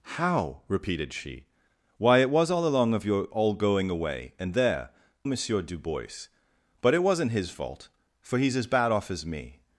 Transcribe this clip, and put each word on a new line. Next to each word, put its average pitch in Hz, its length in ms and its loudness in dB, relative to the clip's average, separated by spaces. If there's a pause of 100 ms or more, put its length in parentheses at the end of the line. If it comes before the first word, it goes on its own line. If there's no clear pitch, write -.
"How!" 143 640 -2
repeated 85 460 -4
she, 64 320 -12 (520)
"why 123 220 6
it 131 100 4
was 160 200 2
all 170 160 0
along 127 280 4
of 104 100 -2
your 101 220 2
all 107 280 0
going 98 360 2
away, 76 500 -4
and 92 140 -4
there 95 360 0 (360)
Monsieur 117 360 -2
Du 85 160 -8
Bois 73 500 -8 (540)
but 127 120 6
it 175 100 2
wasn't 170 280 2
his 95 180 -2
fault, 67 400 -10 (320)
for - 160 -4
he's 131 180 2
as 120 100 0
bad 120 260 2
off 101 180 0
as 82 160 -6
me." 69 340 -10 (180)